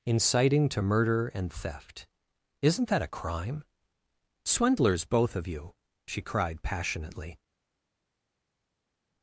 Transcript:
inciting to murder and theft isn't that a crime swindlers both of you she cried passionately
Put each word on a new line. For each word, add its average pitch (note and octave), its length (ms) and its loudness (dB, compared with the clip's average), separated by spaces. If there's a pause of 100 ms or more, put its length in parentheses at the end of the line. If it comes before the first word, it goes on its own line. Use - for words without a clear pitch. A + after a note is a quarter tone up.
inciting C3 640 4
to - 120 0
murder A2+ 480 2
and F#2 240 -4
theft - 560 -10 (540)
isn't F3+ 260 2
that F3 140 0
a D#2+ 60 -4
crime F#2 580 -6 (800)
swindlers D3+ 580 4
both - 320 2
of F2 100 -4
you E2 300 -8 (320)
she - 140 -6
cried E2+ 420 -4
passionately E2 760 -6 (1800)